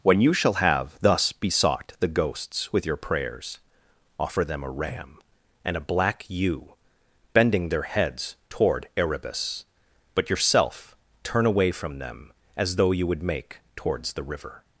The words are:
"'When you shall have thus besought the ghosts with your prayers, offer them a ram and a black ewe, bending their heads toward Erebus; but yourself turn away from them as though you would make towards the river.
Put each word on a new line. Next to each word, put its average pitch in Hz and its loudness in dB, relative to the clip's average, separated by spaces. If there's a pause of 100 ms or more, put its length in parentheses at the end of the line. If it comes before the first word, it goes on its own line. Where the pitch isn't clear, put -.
"'When 95 8
you 139 6
shall 131 2
have 76 2
thus - 4
besought - -2
the 92 2
ghosts - -4
with 98 0
your 78 -2
prayers, 64 -6 (580)
offer 73 -2
them 73 -4
a 67 -8
ram 69 -8 (460)
and 87 -2
a 78 -2
black 90 0
ewe, 90 -2 (600)
bending 104 4
their 78 0
heads - -4 (140)
toward 85 2 (100)
Erebus; - -4 (500)
but 92 0
yourself - 2 (280)
turn 117 0
away 95 4
from 73 -8
them 62 -12 (260)
as 92 -2
though 95 4
you 90 0
would 85 -2
make 80 -6 (160)
towards 69 -6
the 73 -8
river. 67 -12 (160)